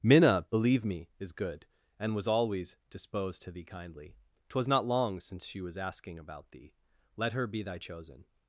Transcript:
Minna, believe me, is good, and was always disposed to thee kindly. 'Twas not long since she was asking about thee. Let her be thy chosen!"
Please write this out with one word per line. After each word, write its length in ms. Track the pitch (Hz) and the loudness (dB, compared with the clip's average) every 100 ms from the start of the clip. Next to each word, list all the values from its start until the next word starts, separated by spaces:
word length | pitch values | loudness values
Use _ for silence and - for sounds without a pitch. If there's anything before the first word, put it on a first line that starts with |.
Minna, 440 | 110 151 156 92 - | 10 10 10 6 2
believe 340 | 110 120 131 | 2 4 2
me, 260 | 107 87 85 _ | 0 -6 -10 _
is 120 | 95 | -12
good, 360 | - 95 73 - _ _ _ | -6 -6 -6 -18 _ _ _
and 160 | 110 | -2
was 120 | 107 104 | 0 2
always 500 | 110 117 95 87 - _ | 2 2 0 -4 -14 _
disposed 540 | - - 104 95 90 | -16 -6 -4 -4 -6
to 80 | - | -12
thee 120 | 87 | -12
kindly. 540 | 85 90 87 80 76 - _ _ _ | -14 -14 -12 -14 -18 -20 _ _ _
'Twas 180 | 131 127 | -2 2
not 180 | 135 | 2
long 340 | 117 123 120 92 | 4 2 2 -2
since 260 | - 95 | -8 -12
she 160 | - 98 | -10 -8
was 160 | 90 87 | -8 -6
asking 400 | 95 - - 82 | -8 -8 -14 -14
about 340 | 78 76 - | -14 -16 -16
thee. 220 | 69 65 _ _ _ _ | -20 -20 _ _ _ _
Let 180 | - 117 | -6 -4
her 120 | 117 | -2
be 160 | 120 107 | -4 -6
thy 160 | 98 90 | -6 -10
chosen!" 480 | - 85 76 65 - _ | -12 -14 -14 -20 -20 _